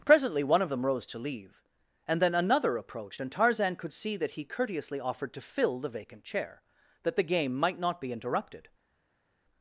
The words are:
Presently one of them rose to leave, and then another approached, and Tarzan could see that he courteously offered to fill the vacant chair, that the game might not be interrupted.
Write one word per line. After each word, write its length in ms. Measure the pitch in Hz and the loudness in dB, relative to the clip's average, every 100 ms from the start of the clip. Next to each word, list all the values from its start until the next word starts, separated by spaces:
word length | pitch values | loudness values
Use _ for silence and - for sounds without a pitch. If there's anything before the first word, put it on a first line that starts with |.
Presently 380 | - 302 262 147 | 8 6 6 0
one 180 | 139 170 | 4 4
of 100 | 180 | 4
them 160 | 127 | 0
rose 200 | 135 131 - | 0 0 -2
to 120 | 113 | -6
leave, 420 | 135 123 95 - _ _ _ _ - | -6 -8 -12 -20 _ _ _ _ -2
and 140 | 160 | 2
then 120 | 175 | 4
another 440 | 175 180 277 226 117 | 2 2 2 2 -2
approached, 440 | - 117 101 - | -6 -10 -8 -8
and 140 | 131 | -6
Tarzan 440 | - 233 220 190 175 | 2 2 4 -2 -2
could 160 | 165 | -4
see 240 | - 214 202 | -2 -2 -2
that 160 | 151 | -4
he 120 | - | -4
courteously 560 | 143 - 247 165 - 139 | -10 -4 -2 -2 -4 -4
offered 320 | 127 120 131 | -4 -4 -8
to 80 | - | -8
fill 400 | - - 214 127 | -8 0 0 0
the 80 | 135 | -6
vacant 340 | 110 98 107 | -8 -12 -16
chair, 400 | - 196 90 95 _ _ _ _ | -6 -6 -6 -12 _ _ _ _
that 140 | 170 165 | -2 0
the 60 | |
game 320 | 156 175 139 | 0 0 0
might 240 | 131 170 175 | 0 0 0
not 220 | 175 170 | -4 -2
be 120 | 131 | -6
interrupted. 560 | 117 123 170 - 82 - _ _ _ _ _ _ _ _ _ | -6 -2 -2 -4 -16 -18 _ _ _ _ _ _ _ _ _